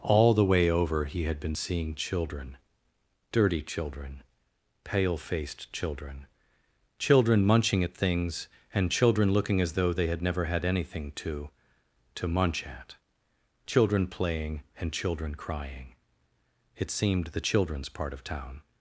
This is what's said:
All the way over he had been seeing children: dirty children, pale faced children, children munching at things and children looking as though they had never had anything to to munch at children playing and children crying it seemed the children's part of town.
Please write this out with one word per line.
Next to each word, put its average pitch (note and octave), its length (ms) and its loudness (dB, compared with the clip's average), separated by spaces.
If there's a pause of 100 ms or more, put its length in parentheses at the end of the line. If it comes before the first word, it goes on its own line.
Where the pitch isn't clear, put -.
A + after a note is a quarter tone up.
All A2+ 320 6
the G#2 120 6
way F2+ 240 6
over D#2+ 360 2
he D#2+ 180 -4
had D2+ 160 -2
been D#2 140 -4
seeing D#2+ 420 -4
children: D2+ 640 -4 (760)
dirty F2+ 300 4
children, C2+ 640 -8 (640)
pale F#2+ 320 0
faced - 560 -6
children, C#2+ 520 -6 (720)
children A2+ 480 4
munching G#2+ 380 2
at F2 120 -4
things F2 520 -2 (260)
and F#2+ 200 0
children G#2+ 400 4
looking G2 280 2
as E2+ 120 0
though F2+ 200 0
they F2 140 0
had E2 160 -4
never F2 220 0
had E2+ 200 -2
anything E2 480 -2
to D2 380 -6 (640)
to F2 140 -4
munch F2 360 0
at - 300 -14 (720)
children G2+ 400 4
playing D#2 560 -4 (140)
and D#2+ 160 -4
children D#2+ 420 -4
crying C#2 600 -8 (800)
it - 140 -4
seemed F#2 380 2
the E2 120 -4
children's D#2+ 500 0
part D2 240 -6
of D2 100 -12
town. C#2 380 -8 (200)